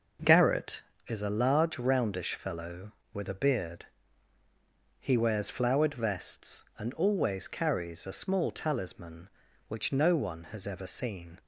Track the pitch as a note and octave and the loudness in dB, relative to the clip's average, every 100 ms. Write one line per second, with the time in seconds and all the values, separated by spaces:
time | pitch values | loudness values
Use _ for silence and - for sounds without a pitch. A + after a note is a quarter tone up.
0 | _ - - E3+ C3+ F#2 - - _ _ | _ -2 6 8 8 2 -2 -8 _ _
1 | - A2 G#2 G#2+ B2 D3 E3 - B2 C3 | -8 -4 0 2 4 4 2 0 2 2
2 | A2+ F2+ E2+ - G2 E2+ E2+ F2 G#2 _ | 2 -2 -6 -6 -6 -6 -6 -8 -10 _
3 | _ G2+ G2+ F#2 C#3 A#2+ E2+ F2 - _ | _ -6 -6 0 2 2 -2 -8 -16 _
4 | _ _ _ _ _ _ _ _ _ _ | _ _ _ _ _ _ _ _ _ _
5 | - A#2+ A2+ G#2+ G#2 - B2 C#3 D#3 B2+ | 0 2 4 2 -2 0 2 2 2 0
6 | A2+ F#2 - - - - - - A2 C#3 | -2 0 -4 -4 -6 -8 -12 -6 -6 0
7 | G3 G3+ A#2+ F#2+ - - E3 G#2+ E2+ E2+ | 0 2 0 0 -4 -2 0 0 -2 -6
8 | - - - F#3+ C3+ - D#3 C3 F2+ - | -4 -2 0 0 0 0 -2 0 -2 -6
9 | E2+ E2 E2+ _ _ _ _ A2 - C3+ | -10 -12 -16 _ _ _ _ -6 -2 2
10 | D#3+ E3 G2 E2+ E2+ G#2+ G2+ F2+ F#2+ - | 4 2 0 -4 -8 -6 -6 -6 -4 -2
11 | A#2+ F#2+ E2+ E2+ | -2 -4 -10 -16